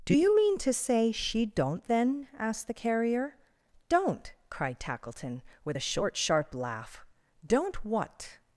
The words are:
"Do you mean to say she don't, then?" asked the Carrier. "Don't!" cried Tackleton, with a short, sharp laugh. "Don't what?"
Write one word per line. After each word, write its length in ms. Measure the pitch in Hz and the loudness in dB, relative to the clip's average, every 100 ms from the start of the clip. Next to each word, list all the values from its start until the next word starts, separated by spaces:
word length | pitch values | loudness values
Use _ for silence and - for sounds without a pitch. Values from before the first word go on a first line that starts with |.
"Do 100 | - | 4
you 220 | 285 381 | 4 6
mean 220 | 427 415 392 | 6 4 2
to 140 | 269 | 0
say 380 | 247 - 233 226 | -2 0 2 2
she 340 | 214 - 226 | 0 -2 0
don't, 400 | 226 - 135 165 - | 0 0 -2 -2 0
then?" 400 | 233 247 285 269 277 | 2 2 -2 -8 -6
asked 300 | 220 220 - | -6 -4 -8
the 60 | |
Carrier. 640 | 226 233 226 233 240 277 - _ _ _ - _ | -4 -2 0 0 0 -2 -10 _ _ _ -20 _
"Don't!" 440 | 339 381 - - - _ | 4 4 -2 -8 -18 _
cried 300 | - 139 123 | -4 -4 -4
Tackleton, 640 | - 120 117 - 131 123 - - | -6 -6 -8 -10 -10 -10 -12 -10
with 140 | 151 135 | -6 -6
a 40 | |
short, 360 | - - 104 - | -2 0 -2 -2
sharp 380 | - 156 147 | 2 2 2
laugh. 520 | 127 123 110 113 - - _ _ _ 156 | -6 -6 -8 -10 -18 -20 _ _ _ 0
"Don't 380 | 240 381 - | 2 2 -4
what?" 540 | 208 220 - - - - _ | -2 -2 -2 -10 -20 -20 _